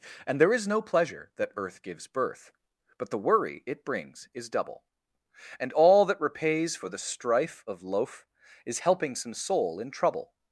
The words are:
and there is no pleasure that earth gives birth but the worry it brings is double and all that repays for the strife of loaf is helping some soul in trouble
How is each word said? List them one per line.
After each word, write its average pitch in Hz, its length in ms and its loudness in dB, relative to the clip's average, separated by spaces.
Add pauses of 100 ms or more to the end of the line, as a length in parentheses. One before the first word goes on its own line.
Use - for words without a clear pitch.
(240)
and 135 140 -2
there 175 140 6
is 220 140 -2
no 214 140 0
pleasure 160 540 -2
that - 200 -4
earth 95 260 -8
gives 87 260 -12
birth - 440 -6 (460)
but 127 120 -10
the 117 80 -4
worry 101 480 0
it 135 200 -8
brings 82 480 -8
is 117 160 -12
double - 340 -4 (760)
and 127 140 -6
all 185 320 8
that 185 140 -2
repays 160 560 -2
for 92 140 -10
the 101 80 -10
strife - 680 -2
of 92 160 -10
loaf 98 420 -4 (400)
is 120 140 -6
helping 165 380 0
some 113 180 -10
soul 101 460 -2
in 131 120 -8
trouble - 420 -2 (180)